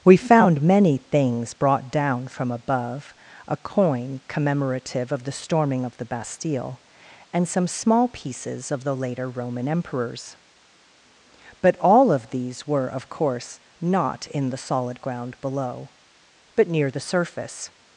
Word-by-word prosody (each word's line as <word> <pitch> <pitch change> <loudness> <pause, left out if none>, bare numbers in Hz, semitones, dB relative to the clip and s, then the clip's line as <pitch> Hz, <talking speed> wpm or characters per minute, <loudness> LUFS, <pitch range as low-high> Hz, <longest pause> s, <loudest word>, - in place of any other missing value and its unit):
We 185 0 +12
found 185 - +7
many 185 -4 +6
things 125 -5 0
brought 135 -2 +1
down 135 -4 0
from 130 0 -5
above, 120 +2 -4 0.3
a - - -3
coin 135 -8 0
commemorative 135 -3 -2
of 140 -4 -3
the 140 - -6
storming 140 -5 -1
of 120 -1 -9
the 125 - -8
Bastille, 125 +2 -6 0.5
and 175 +1 +2
some 180 +1 0
small 230 +7 +3
pieces 130 - -8
of 140 -3 -4
the 140 -2 -2
later 130 0 -5
Roman 125 0 -6
emperors. 150 -7 -4 1.2
But 180 -1 +6
all 225 +10 +8
of 120 -5 -1
these 125 +1 -7
were, 140 -3 0
of 130 0 -9
course, 130 -7 -3 0.2
not 180 +1 0
in 140 -4 -3
the 130 - -6
solid 125 -2 -4
ground 125 -1 -7
below, 135 - -5 0.7
but 225 -4 +5
near 150 -5 0
the 145 - -6
surface. 175 +3 -4
135 Hz, 145 wpm, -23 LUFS, 125-160 Hz, 1.2 s, We